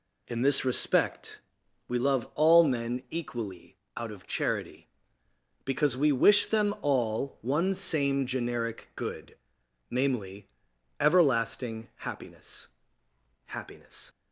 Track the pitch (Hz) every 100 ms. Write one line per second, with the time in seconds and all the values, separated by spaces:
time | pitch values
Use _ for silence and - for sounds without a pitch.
0 | _ _ - 117 135 143 131 - - 175
1 | 110 - - - _ _ _ _ - 123
2 | 135 135 117 - 156 170 160 120 117 123
3 | - 165 - 120 104 90 - _ _ -
4 | 113 101 - - 139 110 85 76 _ _
5 | _ _ _ _ _ _ - 135 147 123
6 | 151 131 180 208 - 220 208 202 147 135
7 | 113 110 139 - 120 147 185 190 - 151
8 | 139 139 123 127 120 120 117 110 - -
9 | 117 82 76 - _ _ _ _ _ 120
10 | 139 123 95 98 - _ _ _ _ _
11 | 147 180 151 117 113 - 120 110 113 _
12 | 127 104 92 85 - - - _ _ _
13 | _ _ _ _ - 117 98 80 - -
14 | - _ _